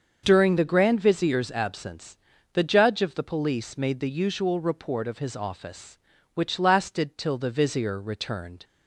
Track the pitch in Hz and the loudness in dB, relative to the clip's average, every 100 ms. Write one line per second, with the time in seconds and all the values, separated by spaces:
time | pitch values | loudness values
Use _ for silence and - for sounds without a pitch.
0 | _ _ - 190 190 170 156 180 208 233 | _ _ 4 6 6 2 2 2 2 4
1 | 208 185 165 127 117 117 104 - 101 85 | 2 2 0 0 -2 -4 -4 -6 -14 -14
2 | - - _ _ _ - 165 202 226 208 | -20 -20 _ _ _ -4 4 6 4 2
3 | 180 - 147 160 151 123 - - 135 131 | -4 -4 -6 -4 -2 -2 -6 -6 -4 -2
4 | 135 143 196 - 185 175 165 160 - 120 | -4 -2 -2 0 -2 0 -2 -4 -6 -4
5 | 117 113 139 110 104 92 90 - - - | -4 -6 -8 -6 -8 -8 -14 -16 -20 -20
6 | _ _ _ - 170 - 185 190 - - | _ _ _ -6 -4 2 4 4 2 -4
7 | 147 - 160 131 127 123 147 139 110 98 | -4 -4 -4 -2 -2 0 0 0 -2 -4
8 | 101 107 - 104 87 87 - _ | -6 -8 -6 -6 -8 -16 -20 _